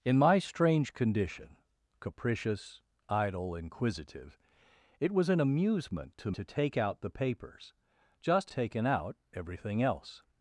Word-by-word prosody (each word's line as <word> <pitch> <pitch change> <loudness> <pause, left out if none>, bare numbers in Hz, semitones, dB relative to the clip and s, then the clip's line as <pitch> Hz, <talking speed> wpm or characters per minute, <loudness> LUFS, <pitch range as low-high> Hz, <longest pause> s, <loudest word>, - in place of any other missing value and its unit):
In 130 +1 +5
my 165 +8 +8
strange 165 -6 +3
condition 110 -6 -1 0.4
capricious, 110 -3 -4 0.3
idle, 95 -4 -1
inquisitive 85 - -6 0.6
it - - +2
was 185 -2 +3
an 180 -4 +5
amusement 160 +5 0
to 105 - -4
to 100 +2 -5
take 145 +5 -1
out 100 -3 0
the - - -6
papers, 130 -3 -5 0.5
just 190 +3 +2
taken 120 -2 -2
out 140 - 0 0.2
everything 90 +5 -5
else. 130 0 -1
125 Hz, 125 wpm, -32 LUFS, 105-155 Hz, 0.6 s, my